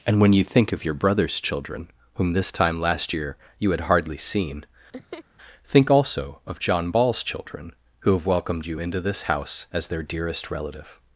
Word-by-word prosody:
And 105 - +2
when 100 -1 +7
you 100 -1 +5
think 110 +4 +2
of - - -5
your 80 -2 -3
brother's 70 - +1
children, - - -5 0.3
whom 90 -2 -1
this 95 +1 +3
time 85 -1 0
last 85 -1 0
year 75 -4 -5 0.2
you 100 -2 0
had 85 -1 -2
hardly 85 -4 +1
seen, 80 -4 -1 1.0
think 140 0 +5
also 130 - +2
of - - -11
John 85 0 0
Ball's 120 +1 +2
children, - - -9 0.3
who 100 - +3
have 95 -2 -2
welcomed 90 -3 -2
you 80 -1 -7
into 85 +2 -5
this 100 +2 -1
house - - 0
as - - -1
their 80 -2 -5
dearest 85 +1 -3
relative. - - -10
85 Hz, 185 wpm, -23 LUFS, 80-100 Hz, 1.0 s, when